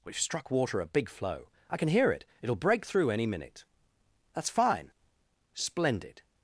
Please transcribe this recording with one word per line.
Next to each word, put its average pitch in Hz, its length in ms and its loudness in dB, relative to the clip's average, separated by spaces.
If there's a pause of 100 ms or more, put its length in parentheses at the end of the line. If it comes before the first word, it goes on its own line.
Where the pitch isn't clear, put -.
"We've - 140 -10
struck - 320 -2
water 131 300 0
a 85 60 -2
big 110 240 0
flow 78 420 -6 (200)
I 175 80 -4
can 156 120 0
hear 196 220 4
it - 140 -4 (160)
it'll 120 140 0
break 196 300 2
through 170 240 2
any 110 160 2
minute!" 82 400 -6 (680)
"That's - 160 -4
fine! 120 420 2 (640)
Splendid!" - 680 -2 (220)